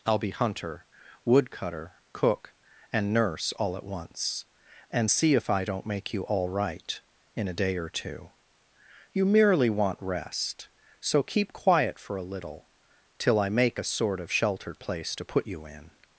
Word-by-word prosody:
I'll 110 -1 +3
be 100 -1 -3
hunter, - - -3 0.4
woodcutter, 90 - +2 0.2
cook, - - +1 0.4
and 105 -2 +1
nurse 110 -8 +2
all 90 - -2
at - - -10
once, 95 -4 -4 0.4
and 115 -3 +2
see 155 +3 +6
if 120 - +2
I 95 -1 +2
don't 95 +1 -5
make 105 +1 -4
you 100 -3 -2
all 95 -4 -1
right 100 +1 -3 0.3
in 105 -4 -2
a 90 - -5
day 95 0 0
or 85 -2 -4
two. - - -7 0.8
You 195 0 +2
merely 195 - +6
want 100 -3 0
rest, 95 -2 -4 0.3
so 145 -2 +3
keep 205 +6 -1
quiet 175 -5 +3
for 100 - -7
a 95 - -5
little 95 -1 -10 0.5
till 110 -3 +4
I 100 - +1
make 120 +3 +3
a - - -2
sort 100 -5 0
of 85 - -9
sheltered - - 0
place - - -4
to - - -8
put - - -1
you 80 - -8
in." 75 +2 -16
100 Hz, 170 wpm, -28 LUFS, 95-120 Hz, 0.8 s, see